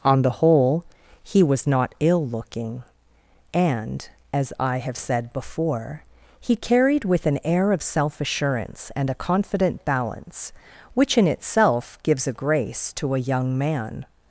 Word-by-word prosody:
On 135 -1 +5
the 130 -2 +1
whole, 160 -1 +5 0.4
he 195 -2 +4
was 140 -4 +1
not 130 -3 +2
ill 165 +1 +3
looking; 115 0 -7 0.7
and, 125 - -1 0.3
as 140 -2 -1
I 130 -1 0
have 130 -1 -6
said 120 -2 -3
before, 145 +1 -5 0.4
he 240 - +1
carried 255 +5 +3
with 180 -4 +1
an 140 -2 +1
air 180 +6 +2
of 190 -6 0
self 150 -2 -1
assurance 140 -4 -3
and 135 -1 -1
a - - -5
confident 190 +3 -1
balance, 125 -6 -4 0.4
which 260 -1 +4
in 200 - +6
itself 160 - +1
gives 155 -5 +1
a 135 - -2
grace 140 0 -2
to 140 -2 -3
a 135 - +1
young 130 0 -1
man. 135 -5 -3
140 Hz, 150 wpm, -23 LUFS, 130-170 Hz, 0.7 s, in